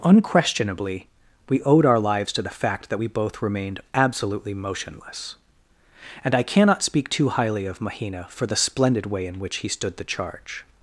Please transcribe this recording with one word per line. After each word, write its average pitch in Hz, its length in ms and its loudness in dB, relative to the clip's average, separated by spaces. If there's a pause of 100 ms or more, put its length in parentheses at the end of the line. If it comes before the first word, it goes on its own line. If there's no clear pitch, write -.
Unquestionably 104 1040 4 (400)
we 135 160 2
owed 151 220 6
our 120 140 6
lives 104 340 -2
to - 80 -4
the 98 80 -6
fact - 400 -4
that 104 100 -2
we 110 100 -4
both 107 360 -4
remained 98 380 -4 (140)
absolutely 107 600 0
motionless; - 800 -10 (880)
and 139 120 2
I 156 80 4
cannot 202 400 4
speak - 260 -2
too 139 220 0
highly 107 340 -2
of 92 160 -8
Mahina 98 480 -6
for - 180 -4
the 104 80 -2
splendid 127 520 0
way 95 200 -4
in 90 120 -10
which 95 180 -6
he - 120 -6
stood - 280 -6
the - 80 -12
charge. - 600 -10 (180)